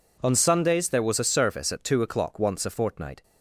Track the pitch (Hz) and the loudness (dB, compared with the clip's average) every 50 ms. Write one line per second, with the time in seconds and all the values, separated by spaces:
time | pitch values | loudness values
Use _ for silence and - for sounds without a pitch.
0 | _ _ _ _ - 127 127 123 - 175 170 170 165 170 170 170 170 - - 123 | _ _ _ _ -2 0 2 2 4 4 4 4 4 2 2 2 0 0 0 0
1 | 113 113 107 - 120 - - 147 127 104 - 69 71 - 87 - _ - 139 123 | 0 0 0 0 -2 0 2 2 2 0 0 -4 -6 -6 -6 -6 _ 0 2 2
2 | 113 - - 117 87 69 _ - 107 104 95 90 - 104 - - 117 104 - - | 2 0 0 -2 -2 -2 _ -2 -2 -2 -2 -2 -6 -6 -4 -2 -4 -4 -4 -6
3 | 80 69 67 - _ _ _ _ | -10 -10 -10 -14 _ _ _ _